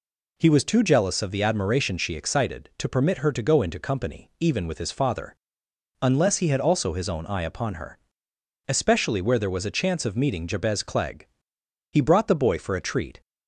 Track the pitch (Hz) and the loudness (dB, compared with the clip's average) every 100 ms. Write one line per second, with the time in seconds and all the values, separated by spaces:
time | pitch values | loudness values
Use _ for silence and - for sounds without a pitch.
0 | _ _ _ _ 165 147 - 220 208 135 | _ _ _ _ 4 4 4 2 4 4
1 | 95 - 101 98 104 110 98 131 139 90 | 4 -2 -4 0 0 2 0 0 -2 -4
2 | - 78 - 143 107 64 - - 131 135 | -4 -6 -2 -2 -2 -4 -14 -8 -4 0
3 | 147 - 151 127 113 156 90 90 - 135 | 0 0 -2 0 2 2 2 -6 -6 -4
4 | 82 - _ _ 165 120 85 80 82 - | -6 -10 _ _ 0 0 -4 -6 -8 -2
5 | 135 110 - _ _ _ _ _ _ _ | -2 -2 -10 _ _ _ _ _ _ _
6 | 127 131 190 - 170 135 127 180 92 85 | 2 4 2 2 0 2 2 0 0 -4
7 | 90 82 87 98 82 - 113 82 76 - | -4 -6 -4 -4 -4 -4 -8 -6 -12 -16
8 | _ _ _ _ _ _ - 131 - 233 | _ _ _ _ _ _ -4 0 2 2
9 | - 104 95 123 101 92 98 - 185 185 | 2 -2 2 0 0 -2 -4 -2 -2 -2
10 | 117 98 143 90 85 101 110 104 - 127 | -2 0 0 -2 -4 -2 -2 -2 -2 -4
11 | 76 57 - _ _ _ _ _ _ 151 | -4 -8 -20 _ _ _ _ _ _ 0
12 | 131 185 220 170 123 85 - 92 - 131 | 4 2 4 2 2 0 -2 -4 -2 -4
13 | 73 - _ _ | -4 -10 _ _